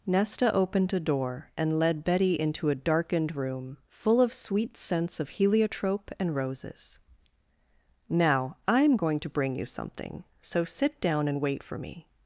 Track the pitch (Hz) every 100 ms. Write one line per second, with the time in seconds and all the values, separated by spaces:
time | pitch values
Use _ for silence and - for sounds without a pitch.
0 | - 185 220 - 247 - 185 190 185 190
1 | 160 139 127 127 - - 160 156 165 156
2 | 165 180 190 175 156 151 151 135 165 160
3 | 170 170 156 143 131 131 131 135 _ -
4 | 214 233 240 - - 202 240 - - 170
5 | 170 - 143 - 202 220 214 - 196 202
6 | - - 180 139 131 135 - - - -
7 | _ - _ _ _ _ _ _ _ _
8 | _ 170 165 135 131 - - 240 294 247
9 | 165 151 151 151 135 127 - - 55 -
10 | - - - _ - 170 170 - 294 -
11 | 180 151 147 143 143 139 - - - 165
12 | - _